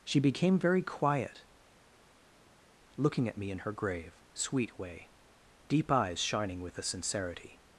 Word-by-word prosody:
She 145 - +3
became 170 +7 +5
very 180 +2 +4
quiet, 145 - -1 1.5
looking 140 -3 +2
at 105 - -6
me 100 -1 -5
in 95 - -6
her 105 - -5
grave, 90 -5 -5
sweet 125 -6 -1
way, 90 -3 -11 0.6
deep 150 +1 +2
eyes 95 -11 +3
shining 95 -4 0
with 90 -1 -11
a - - -6
sincerity. 90 -5 -3
110 Hz, 140 wpm, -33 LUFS, 90-145 Hz, 1.5 s, became